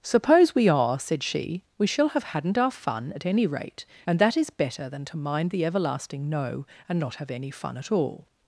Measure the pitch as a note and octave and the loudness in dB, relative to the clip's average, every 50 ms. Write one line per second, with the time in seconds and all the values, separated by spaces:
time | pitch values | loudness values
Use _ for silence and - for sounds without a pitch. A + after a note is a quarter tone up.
0 | - - - A3+ - - D#4 F4 F4+ D#4+ - B3+ A#3 F#3+ D3+ C#3 A#2+ A#2 B2+ C3+ | -2 2 2 2 6 8 8 8 8 6 6 4 4 6 6 6 4 2 0 -4
1 | - - D#3+ C#3 - - - - - - E3 F#3 _ _ _ - G#3 F#3+ - - | -2 -4 -4 -4 -2 -4 -4 -4 -4 -4 -8 -8 _ _ _ -2 0 0 2 2
2 | D4 D4+ - D4 - - - D#3 C#3+ F3 G#3 A#3+ B3 C4 - - - - A2+ A2+ | 2 2 2 -2 -4 -2 -6 -4 -2 0 0 0 0 0 -2 -4 -6 -6 -4 -4
3 | A#2 D3 - B2 - F3+ F#3+ A3+ A#3 D#3+ C#3+ C3 - - _ - - _ - - | -8 -8 -10 -6 -4 0 2 2 2 0 -2 -4 -8 -10 _ -18 -20 _ -20 -8
4 | - F3 E3+ E3 G3+ A3+ - D#4+ D#4 - _ - D3+ B2+ - - C#3+ B2+ C#3 C#3 | -2 -2 4 4 4 4 4 0 -2 -2 _ -2 -2 -2 -2 -8 -10 -10 -8 -10
5 | C#3+ - - D#3+ C#3+ D3 D3 D3+ E3+ F3+ F#3+ F#3 D#3+ E3 F3 G3 F3 C#3 C3 C3+ | -10 -8 -8 -6 -4 -2 -2 0 0 0 0 0 -2 0 0 0 0 0 -4 -4
6 | - - - C#3 C#3+ D3 D#3 D3 C#3 A#2+ B2 C3 C#3 _ - - - - F3 E3+ | -8 -10 -8 -6 -4 -4 -2 -2 -4 -4 -6 -8 -10 _ -18 -20 -8 -4 -2 -2
7 | D3+ A#2+ - - D3+ C3+ B2+ B2 C3+ C#3 C3+ - - C3+ B2 B2 C#3 - A3 F#3 | -2 -4 -6 -10 -10 -8 -8 -8 -8 -10 -10 -8 -10 -8 -8 -10 -4 -2 0 0
8 | C#3+ - - - - _ _ _ _ | 0 0 -4 -10 -20 _ _ _ _